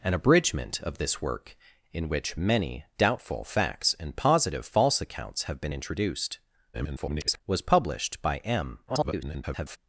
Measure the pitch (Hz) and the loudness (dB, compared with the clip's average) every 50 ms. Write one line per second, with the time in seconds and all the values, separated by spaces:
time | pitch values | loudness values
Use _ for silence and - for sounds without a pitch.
0 | - 98 90 85 - 127 160 175 160 - - 73 60 52 - - - - - - | 2 0 0 4 6 8 8 8 6 4 -2 -2 -4 -4 -6 -6 -6 -6 -4 -2
1 | 73 - - - - 69 60 - _ - - _ _ - _ _ _ _ - 82 | -2 -2 -2 -2 -2 -4 -4 -4 _ -18 -20 _ _ -20 _ _ _ _ -6 -6
2 | 82 78 76 73 - - - 80 87 101 117 113 90 65 62 69 - _ _ - | -2 0 -2 -2 -2 -4 -4 -2 0 2 2 2 0 -2 -6 -10 -12 _ _ 4
3 | 104 104 127 - - - 69 55 - - - 110 95 62 - - - - - - | 4 4 4 0 -4 -8 -6 -6 -6 -2 0 0 0 0 -2 0 0 0 0 0
4 | 82 73 - - - 135 160 165 - 90 71 64 - - - 107 120 143 - - | -6 -8 -6 2 4 4 6 6 4 0 -2 -4 -6 2 4 4 4 6 4 0
5 | 82 - - - - - - - - - 76 67 - 76 73 69 69 - 82 - | -2 -4 -8 -10 -10 -8 -8 -6 -6 -6 -6 -4 -4 -4 -4 -4 -6 -6 -2 -2
6 | 104 98 65 - - - - - _ _ _ _ _ _ - - 65 69 69 - | -2 -2 -2 -4 -6 -6 -8 -10 _ _ _ _ _ _ -6 -6 -4 -4 -4 -6
7 | - 71 73 73 - - - - _ - 95 - - - - 180 127 82 69 - | -4 -4 -4 -2 -2 -2 -4 -4 _ -2 -2 -2 2 4 4 4 4 0 -4 -4
8 | - - - - - 73 73 71 - 107 120 104 73 65 55 - _ - 120 139 | -6 -8 -8 -2 -2 -2 -2 0 -2 -2 -2 -2 -2 -4 -8 -14 _ -2 -2 0
9 | 151 - - 85 65 71 78 71 - 82 76 - 78 - - _ _ | 0 0 -2 -4 -6 -6 -8 -6 -6 -6 -6 -6 -6 -10 -10 _ _